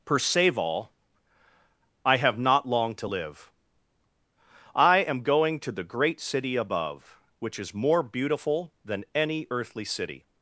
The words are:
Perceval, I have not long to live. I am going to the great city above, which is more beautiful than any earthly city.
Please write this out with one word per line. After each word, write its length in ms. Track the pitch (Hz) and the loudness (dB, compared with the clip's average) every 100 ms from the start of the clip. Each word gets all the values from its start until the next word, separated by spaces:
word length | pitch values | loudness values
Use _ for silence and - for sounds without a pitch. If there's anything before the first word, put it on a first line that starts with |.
Perceval, 840 | - 143 - 175 180 113 82 82 110 _ _ _ _ _ _ _ _ _ _ _ | 2 0 2 4 4 2 -2 -4 -6 _ _ _ _ _ _ _ _ _ _ _
I 140 | 131 131 | 2 4
have 220 | 135 110 | 4 2
not 280 | 127 139 127 | 4 2 2
long 280 | 120 113 | 0 0
to 120 | 107 | -4
live. 480 | 104 95 78 73 - _ _ _ _ _ _ _ _ _ _ - - - | -6 -4 -6 -12 -20 _ _ _ _ _ _ _ _ _ _ -20 -6 4
I 240 | 160 185 | 6 6
am 220 | 170 131 | 2 -2
going 380 | 123 147 160 156 | 2 2 2 -2
to 100 | - | -6
the 120 | 98 | -8
great 360 | 87 120 151 - | -8 0 0 -2
city 360 | - 139 127 127 | -6 -4 -2 -4
above, 640 | 104 92 78 71 - - _ _ | -2 -2 -4 -8 -18 -20 _ _
which 180 | 113 - | -10 -8
is 160 | 95 | -10
more 300 | 104 131 170 | -4 0 0
beautiful 680 | 127 127 143 151 151 156 175 _ 110 | 0 -6 -4 -2 -2 -4 -6 _ -8
than 200 | 101 - 147 | -8 -4 -4
any 320 | 156 156 - | -2 -4 -4
earthly 340 | 123 120 113 | -6 -6 -10
city. 440 | 107 - 85 69 _ _ | -8 -6 -8 -10 _ _